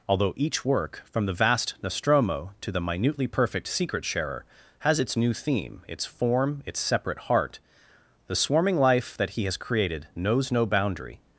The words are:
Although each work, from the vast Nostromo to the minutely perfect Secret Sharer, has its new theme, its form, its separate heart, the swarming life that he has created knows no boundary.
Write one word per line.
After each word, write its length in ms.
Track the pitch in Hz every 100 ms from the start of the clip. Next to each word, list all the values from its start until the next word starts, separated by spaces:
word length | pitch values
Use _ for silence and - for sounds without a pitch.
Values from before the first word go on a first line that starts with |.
| -
Although 260 | 98 98
each 300 | - 151 -
work, 380 | 127 123 78 -
from 200 | - 113
the 80 | 98
vast 420 | 90 113 120 - -
Nostromo 680 | 92 - - 147 104 73 90 -
to 100 | -
the 100 | 90
minutely 460 | 85 87 123 147 127
perfect 400 | - 117 92 -
Secret 380 | - 185 87
Sharer, 400 | - 90 73 64 - - - _
has 200 | 147 160
its 160 | 131
new 180 | 117 120
theme, 520 | 113 - 123 62 52 -
its 180 | 80 -
form, 580 | - 120 123 139 147 -
its 140 | -
separate 400 | - 117 - 78
heart, 400 | - 120 73 - _ _ _ - _ _ -
the 80 | 95
swarming 420 | - 151 190 175
life 400 | 131 123 - -
that 140 | 95
he 120 | - 95
has 120 | -
created 500 | - 113 92 78 82 -
knows 360 | 95 123 131
no 140 | 123 113
boundary. 540 | 101 101 85 62 57 _